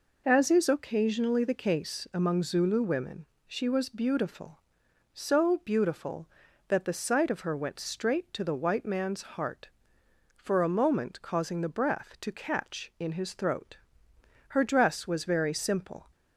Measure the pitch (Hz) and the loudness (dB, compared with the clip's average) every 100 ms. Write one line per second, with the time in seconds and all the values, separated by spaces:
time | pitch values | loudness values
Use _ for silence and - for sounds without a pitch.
0 | _ _ 262 262 269 349 330 285 - 226 | _ _ 4 6 6 4 4 0 0 0
1 | 220 214 233 240 240 - 208 160 - - | 0 2 0 2 0 0 0 0 -2 -10
2 | - 175 175 175 165 175 180 220 214 139 | -6 0 2 2 2 2 2 2 0 -2
3 | 131 - 156 _ _ - 247 262 254 220 | -4 -12 -18 _ _ -4 0 0 -2 -4
4 | 240 277 180 - - - _ _ _ _ | 0 0 -2 -6 -18 -18 _ _ _ _
5 | _ - - 285 339 359 - 214 190 156 | _ -14 2 4 4 2 2 2 2 -2
6 | 147 156 165 _ _ _ _ 190 185 170 | -8 -10 -14 _ _ _ _ 0 0 -6
7 | - 247 320 196 170 147 143 - - - | 0 2 2 -2 -4 -4 -4 -6 -10 -4
8 | 220 311 - - 170 139 170 226 233 190 | 0 -2 -4 -6 -4 0 0 0 -2 -4
9 | 190 196 - - 139 - - _ _ _ | -2 -6 -8 -6 -6 -6 -20 _ _ _
10 | _ _ _ _ - 190 170 185 285 240 | _ _ _ _ 0 2 2 2 2 2
11 | 123 - - 170 160 175 165 185 277 - | -2 -10 -4 -4 -2 -4 -4 -2 0 -2
12 | - - - - - 302 - - - _ | -6 -10 -10 -8 -6 -6 -6 -14 -16 _
13 | 165 165 185 - 180 131 - - _ _ | -6 -6 -8 -4 -2 -2 -8 -20 _ _
14 | _ - _ _ _ 269 254 269 202 - | _ -20 _ _ _ 0 2 4 4 2
15 | - 170 180 170 156 160 - 196 185 - | -4 -4 0 0 0 -2 -2 -2 -4 -16
16 | - _ _ | -18 _ _